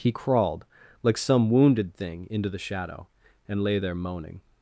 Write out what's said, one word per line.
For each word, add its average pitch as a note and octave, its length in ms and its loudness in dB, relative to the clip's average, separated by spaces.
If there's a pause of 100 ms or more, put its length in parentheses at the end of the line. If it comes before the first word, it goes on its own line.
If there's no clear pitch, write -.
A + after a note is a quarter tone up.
He B2 100 2
crawled, A2 540 0 (400)
like A2+ 140 2
some B2 320 2
wounded A#2+ 440 4
thing, F2 360 -8
into G#2 180 -2
the F#2+ 100 -6
shadow, F#2 520 -10 (400)
and G2+ 120 -2
lay G2+ 180 0
there F2+ 180 -2
moaning. F2 460 -8 (200)